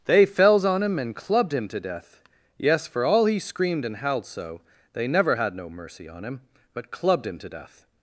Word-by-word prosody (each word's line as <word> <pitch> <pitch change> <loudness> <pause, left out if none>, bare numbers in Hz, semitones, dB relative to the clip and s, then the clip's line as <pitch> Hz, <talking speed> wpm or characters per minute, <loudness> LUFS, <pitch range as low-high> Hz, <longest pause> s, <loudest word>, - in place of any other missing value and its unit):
"They 200 - +7
fells 195 +1 +5
on 190 +1 +1
him 200 -4 -2
and 115 -5 -6
clubbed 210 -5 -1
him 120 -7 -3
to - - -7
death. 85 -2 -12 0.4
"Yes, 160 +3 +1
for 120 0 -3
all 220 +2 +4
he 215 -1 +1
screamed 180 -6 -3
and 110 -2 -7
howled 135 -5 -3
so, 85 -1 -12 0.3
they 115 - -4
never 175 +5 +2
had 95 - -3
no 90 -2 -12
mercy 85 -1 -16
on 85 +5 -15
him, 130 +1 -10 0.3
but 120 -1 -11
clubbed 180 0 -1
him 85 - -8
to - - -13
death. - - -17
140 Hz, 215 wpm, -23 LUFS, -, 0.4 s, They